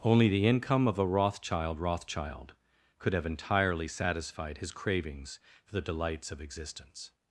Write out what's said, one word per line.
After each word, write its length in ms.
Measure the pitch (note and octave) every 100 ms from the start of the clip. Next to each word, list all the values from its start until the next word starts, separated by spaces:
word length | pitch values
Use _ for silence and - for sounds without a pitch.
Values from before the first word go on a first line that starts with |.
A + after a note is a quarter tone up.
Only 260 | A2+ A#2 A2+
the 180 | G2 G#2+
income 400 | B2 - C3+ B2+
of 100 | F#2+
a 80 |
Rothschild 720 | F#2 F#2+ G2+ - - F2 D#2+ D#2
Rothschild 760 | F2 E2+ - - C#2+ C2+ C2+ - _ _ _ _
could 160 | B2
have 140 | F#2 E2
entirely 600 | D#2+ - G2+ F#2+ E2+ D#2+
satisfied 720 | - F#2 E2 D#2+ - D#2 D2
his 140 | F2
cravings 680 | - - F#2 D#2+ C#2 C#2 - _ -
for 100 | _
the 80 | G2
delights 500 | E2+ D#2+ E2 D#2+ -
of 100 | C#2+
existence. 720 | D2+ E2 D2+ - C2+ - - _ _